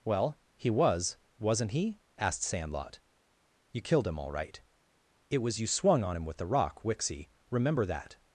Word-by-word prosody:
"Well, 110 +8 +1 0.2
he 125 - 0
was, 90 -5 +3 0.2
wasn't 110 +1 +2
he?" 200 - -1 0.2
asked - - 0
Sandlot. 75 -3 -4 0.7
"You - - -5
killed - - +3
him 80 - -4
all 70 -2 -7
right. - - -6 0.7
It 140 - +3
was 115 -3 -1
you 110 - -1
swung 180 - +5
on 90 -2 -3
him 80 -1 -5
with 80 - -8
the - - -5
rock, - - +1
Wixy, 110 -9 -2 0.2
remember 125 0 +2
that!" 90 -3 -7
110 Hz, 175 wpm, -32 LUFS, 85-125 Hz, 0.7 s, swung